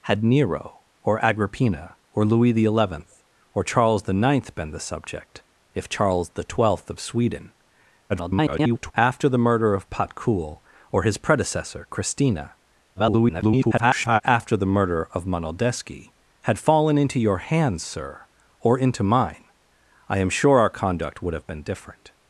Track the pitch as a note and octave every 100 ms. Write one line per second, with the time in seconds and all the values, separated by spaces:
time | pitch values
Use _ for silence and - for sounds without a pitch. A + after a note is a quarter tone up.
0 | - G#2 A2+ C3+ A#2 D2+ - - _ _
1 | - G#2+ A2+ G#2+ G2+ - B2+ D2+ E2 -
2 | _ - G#2+ A#2 A#2+ A2+ G#2+ A2 G#2 G2+
3 | - _ _ _ _ - - C3 A2+ G#2+
4 | - F#2+ B2 C#3+ - - D#2 D2+ - D#2
5 | - - - - _ _ _ F#2+ - -
6 | G2+ F2+ E2+ - - - A2 F2 - E2
7 | - A#2 A#2+ - - _ _ _ _ _
8 | _ F#2 F2 F#2+ D#3 C3+ D3+ A#2 - -
9 | A#2+ - C#3+ B2 A#2+ A2+ A2 G2 - -
10 | F#2+ - - G2 D#2 D#2+ _ _ _ G#2
11 | F2+ G2 - D3 F#2+ - - D#2 - -
12 | - - C#3 F2 C#2+ _ _ _ _ -
13 | A2 A2 A#2 E2 G#2+ B2 B2+ A2+ A#2 -
14 | B2 A#2 - A#2+ - G#2 F#2+ G2 F#2 E2
15 | D#2+ F2+ F#2 F2 D#2+ E2+ A#2+ - - C#2+
16 | - _ _ _ - A2 - D#3 D#3 D3
17 | C#3+ C3 A2 F#2 - D#3+ D3 E2+ - -
18 | C#2 D2 - _ _ _ A2+ B2+ C3 -
19 | G2+ B2 G2+ - _ _ _ _ _ _
20 | - G2 F#2 - C#3+ C3+ G#2 - F#2+ F2
21 | D#2+ - F2+ D#2+ - D#2+ D2+ F#2 - -
22 | - _